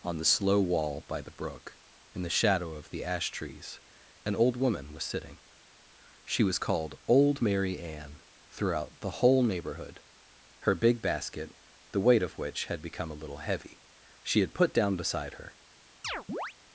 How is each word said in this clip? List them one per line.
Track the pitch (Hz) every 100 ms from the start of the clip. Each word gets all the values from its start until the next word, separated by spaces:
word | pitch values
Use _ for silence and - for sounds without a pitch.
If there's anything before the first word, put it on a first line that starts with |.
On | 87 82
the |
slow | 80 - 98 101
wall | 92 85 76 71 -
by | 76
the | 71 -
brook, | 80 69 - - - - -
in | 98
the | 87
shadow | - 110 92 85
of | 78 -
the | 90
ash | 87 90 -
trees, | - 76 71 - - - - - -
an | 107
old | 95 123 120
woman | 131 85 71
was | 73
sitting. | - 92 67 71 - - - - - - - -
She | - -
was | 101 90
called | - 90 80 - -
"Old | 131 143 139
Mary | 113 98 95 90
Ann" | 85 76 71 73 - - -
throughout | - 98 82 71 -
the | 101 -
whole | 127 131
neighborhood. | 123 90 80 78 73 - - - - - - -
Her | - 90
big | 117 120
basket, | 95 78 - - 76 - - - -
the | 98
weight | 107 120
of | 90 -
which | 73 - -
had | 87
become | 82 - 82
a | 76
little | 76 71
heavy, | - 95 - - - - - -
she | - 110
had | 95
put | - 175
down | - 101
beside | 90 85 78 73
her. | - - - - - - - - 349 - 302 - - -